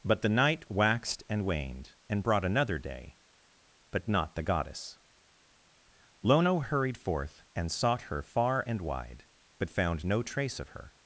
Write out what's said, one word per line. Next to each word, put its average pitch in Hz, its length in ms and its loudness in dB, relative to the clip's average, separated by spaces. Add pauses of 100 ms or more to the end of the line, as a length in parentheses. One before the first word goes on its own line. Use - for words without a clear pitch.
But 107 180 2
the 110 80 2
night 135 400 2
waxed 107 600 2
and 107 160 0
waned 67 480 -4 (160)
and 104 140 0
brought 104 200 2
another 101 360 0
day, 65 380 -12 (760)
but - 160 -2
not 90 280 0
the 80 80 -2
goddess. - 540 -2 (1200)
Lono 165 380 4
hurried 135 380 -2
forth 73 460 -4 (120)
and 85 160 -2
sought 120 320 0
her 71 180 -6
far 123 440 0
and 113 160 -2
wide, 64 440 -6 (320)
but 92 120 -4
found 85 360 0
no 98 180 0
trace 135 380 -4
of 69 100 -10
her. - 240 -16 (120)